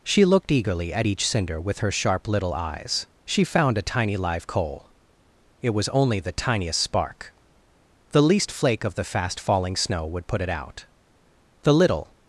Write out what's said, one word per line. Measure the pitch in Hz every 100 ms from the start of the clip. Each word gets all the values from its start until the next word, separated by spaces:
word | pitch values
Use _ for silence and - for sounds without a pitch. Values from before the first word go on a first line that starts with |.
She | - -
looked | 185 190 -
eagerly | 143 104 87 85
at | 101 113
each | 98 -
cinder | 113 87 80
with | 92 -
her | 104
sharp | - 110 92 -
little | 104 92
eyes. | 78 82 76 - - - _ -
She | -
found | 175 185 143 107
a |
tiny | - 123 107 101
live | 90 85 -
coal. | - 78 71 - _ _ _ _ _ _ _
It | 123
was | 104 101
only | 135 135 104
the | 90
tiniest | - - 110 85 -
spark! | - 101 80 - - _ _ _ _ _ _ _ _
The | 151
least | 151 202 -
flake | - 139 110
of | 104
the | 104
fast | 110 107 90 -
falling | - 98 92 95
snow | - 90 80
would | 90 -
put | 107
it | 90
out! | 82 65 - - _ _ _ _ _ _ _
The | 151
little | 147 175 85 - _